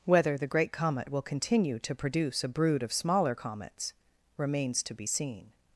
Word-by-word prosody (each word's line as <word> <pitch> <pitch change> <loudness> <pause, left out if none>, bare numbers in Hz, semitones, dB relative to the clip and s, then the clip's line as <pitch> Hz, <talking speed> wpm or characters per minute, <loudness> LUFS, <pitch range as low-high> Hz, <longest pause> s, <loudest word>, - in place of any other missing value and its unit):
Whether 170 -5 +6
the 145 +1 -3
great 160 +3 +2
comet 155 -7 -1
will 140 -1 -1
continue 145 - +1
to 120 +6 -4
produce 145 +1 -1
a - - -1
brood 150 +2 +2
of 115 -2 -4
smaller 175 -5 +3
comets 105 -4 -7 0.5
remains 140 -3 0
to 115 - -7
be 105 -2 -11
seen." 115 - -2
140 Hz, 175 wpm, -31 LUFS, 125-160 Hz, 0.5 s, Whether